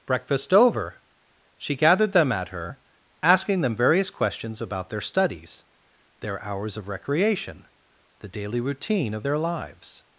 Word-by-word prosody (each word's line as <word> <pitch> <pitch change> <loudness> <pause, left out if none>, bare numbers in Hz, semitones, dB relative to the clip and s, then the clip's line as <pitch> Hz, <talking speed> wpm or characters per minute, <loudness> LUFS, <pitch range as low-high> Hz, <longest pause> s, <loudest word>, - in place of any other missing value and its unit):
Breakfast 135 +5 -1
over, 235 +5 +4 0.5
she 145 - -4
gathered 180 +9 +5
them 165 -9 +4
at 95 -5 -3
her, 85 -2 -9 0.4
asking 185 +2 +4
them 125 -6 0
various 165 - +3
questions 110 0 -4
about 95 -5 -6
their 105 - -5
studies, 100 - -2 0.6
their 100 -2 -6
hours 105 0 -5
of 105 -3 -10
recreation, 155 - -2 0.5
the 105 - -12
daily 105 +4 -5
routine 140 - -2
of 110 +3 -7
their 145 +2 0
lives. 165 +1 -6
130 Hz, 140 wpm, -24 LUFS, 105-175 Hz, 0.6 s, gathered